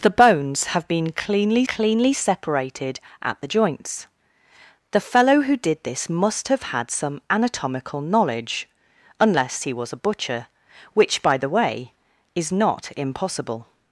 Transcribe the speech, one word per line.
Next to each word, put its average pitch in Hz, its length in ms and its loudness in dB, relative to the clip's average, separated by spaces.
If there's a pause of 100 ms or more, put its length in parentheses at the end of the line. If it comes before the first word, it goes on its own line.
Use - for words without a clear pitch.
The 208 80 4
bones 160 540 4 (100)
have 170 140 -2
been 160 240 0
cleanly 208 520 2
cleanly 226 480 2
separated 139 880 -2 (220)
at 120 200 -4
the 143 60 -8
joints. - 580 -2 (840)
The 208 80 2
fellow 269 420 4
who 269 160 0
did 160 260 -2
this - 240 -8
must 180 400 -2
have 262 140 0
had 120 280 -4
some 143 380 -6
anatomical 147 720 -2
knowledge, 147 680 -2 (540)
unless 160 440 2
he 135 100 -4
was 120 180 -8
a 139 60 -10
butcher, 127 480 -4 (480)
which - 280 2
by 143 140 4
the 135 140 -2
way, 127 420 -2 (420)
is 165 160 -4
not 190 460 0
impossible. 127 720 -6 (260)